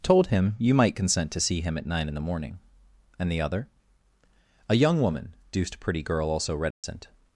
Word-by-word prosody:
Told 185 0 +6
him 100 -1 +2
you 120 +3 +3
might 125 -6 +5
consent 90 -4 +1
to 85 - -5
see 85 0 +1
him 80 -2 -3
at - - -8
nine 80 -1 -2
in 75 - -7
the 75 +2 -5
morning." 85 +2 -6 0.6
"And 90 -1 -1
the 85 - -1
other?" 75 -2 -3 1.0
"A - - +1
young 155 +8 +5
woman 115 - -1 0.2
deuced 90 -1 -3
pretty 80 -3 -3
girl 80 0 -2
also 80 +1 -1
reticent. 80 +1 -6
85 Hz, 195 wpm, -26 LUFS, 80-105 Hz, 1.0 s, Told